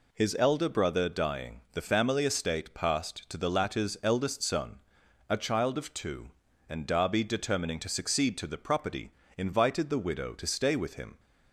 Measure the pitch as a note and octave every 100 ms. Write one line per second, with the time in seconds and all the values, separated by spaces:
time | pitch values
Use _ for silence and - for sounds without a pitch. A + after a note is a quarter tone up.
0 | _ - G#2+ - C3 D3 E3 B2 F#2 F2
1 | F2 D#2+ D#2 C#2 B1 A#1 _ E2 - G#2
2 | A#2+ C#3 C#3+ - F#2 D#2+ - - E2+ D#2
3 | - - - E2+ F2 F#2 G2 A2 G#2 -
4 | A2 A#2+ C3+ - - E2+ B1 - _ _
5 | _ _ _ G#2+ - A2+ B2 C3+ C#3+ -
6 | F2+ C2 A1+ _ _ _ - D#2+ C#2+ E2+
7 | F#2 A2 G#2+ A2+ - G2 E2 D#2+ - -
8 | - - C3+ F#2+ D#2+ D2 - D3+ - -
9 | - _ _ - F#2+ G2+ B2 C3+ D3 C#3+
10 | F2+ D2 C2 A1+ - - C3+ D3 D#2+ -
11 | A1+ - _ _ _